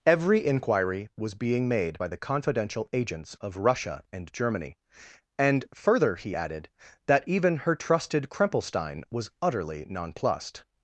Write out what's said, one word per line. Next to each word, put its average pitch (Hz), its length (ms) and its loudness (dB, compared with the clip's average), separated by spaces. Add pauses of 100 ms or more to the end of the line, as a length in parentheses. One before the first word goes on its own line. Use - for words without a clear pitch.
Every 170 400 6
inquiry 101 680 2
was 104 200 -6
being 120 320 0
made 90 340 0
by 90 100 -4
the 82 120 -8
confidential 117 760 -2
agents 98 480 -4
of 98 160 -8
Russia 98 460 0 (100)
and 90 200 -10
Germany, 101 440 -4 (640)
and 139 340 4
further, 165 440 2
he 92 200 -6
added, 78 340 -6 (380)
that 139 200 6
even 175 320 2
her 160 180 0
trusted 151 520 0
Krempelstein 87 800 -2
was 110 220 -6 (100)
utterly 80 480 -4
nonplussed.' 90 760 -4 (180)